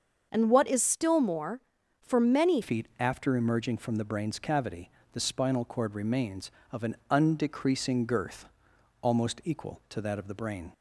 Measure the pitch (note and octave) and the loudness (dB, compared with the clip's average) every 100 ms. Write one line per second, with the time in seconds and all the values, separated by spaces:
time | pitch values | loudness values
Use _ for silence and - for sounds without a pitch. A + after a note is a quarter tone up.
0 | _ _ _ G#3+ A3+ B3+ D4 B3+ - - | _ _ _ 0 6 6 6 0 0 0
1 | D#4+ E4 A3 D#3+ D3+ B3 _ _ _ _ | 2 4 2 0 -6 -8 _ _ _ _
2 | - B3 A#3 C4+ E4+ D4+ - A2+ - - | 0 4 6 6 4 2 0 -4 -4 -2
3 | B2 C3 - B2+ A#2 A2+ A#2+ A2 - A2 | -2 0 0 2 2 0 0 -4 -2 -4
4 | G#2 G#2 G#2+ - - D3+ A2+ E2+ - _ | -2 -4 -4 -6 -2 0 -2 -10 -16 _
5 | _ B2 - - C3 C3 B2 - A2 G#2 | _ -6 -6 -2 0 0 -2 -4 -4 -4
6 | G#2+ B2+ A#2 F#2+ - _ _ A#2+ A2+ - | -2 -2 -2 -8 -14 _ _ -6 -6 -6
7 | _ C#3 D#3 D#3 D3+ - C#3 C3 - B2 | _ 4 4 2 -2 -2 0 0 0 -2
8 | A#2 A#2 E2+ - - _ _ _ _ _ | 0 -2 -2 -12 -20 _ _ _ _ _
9 | B2 A#2+ A#2 - F3+ D3+ G2 - _ - | 0 2 0 -4 -6 -6 -8 -14 _ -8
10 | G#2 G2+ F#2+ G2+ A2+ G2 D#2+ _ | -6 -6 -8 -8 -8 -8 -12 _